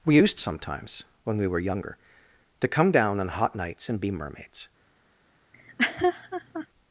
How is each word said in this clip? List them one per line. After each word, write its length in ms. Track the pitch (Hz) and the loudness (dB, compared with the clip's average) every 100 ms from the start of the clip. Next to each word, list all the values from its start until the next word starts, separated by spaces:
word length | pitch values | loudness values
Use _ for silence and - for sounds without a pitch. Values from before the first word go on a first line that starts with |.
We 120 | 160 | 6
used 240 | 151 202 - | 6 6 2
sometimes, 640 | - 78 - 71 - - - _ | -4 -6 -8 -10 -10 -12 -14 _
when 120 | - 107 | -4 0
we 80 | |
were 140 | 95 87 | 0 0
younger, 380 | 92 95 - - _ _ _ _ _ _ | -2 -4 -8 -14 _ _ _ _ _ _
to 80 | 127 | 0
come 240 | - 185 | 2 4
down 280 | 156 107 101 | 4 2 0
on 80 | 92 | -4
hot 280 | 90 113 | -2 -2
nights 320 | 104 85 - - | -2 -8 -8 -6
and 120 | 107 | -2
be 100 | 98 | -2
mermaids. 580 | 90 71 - - - - _ _ _ _ _ _ _ _ - - - - - 359 - - 359 - 330 - _ _ | -4 -8 -14 -18 -18 -18 _ _ _ _ _ _ _ _ -20 -20 -4 -4 2 0 0 -12 -12 -10 -14 -14 _ _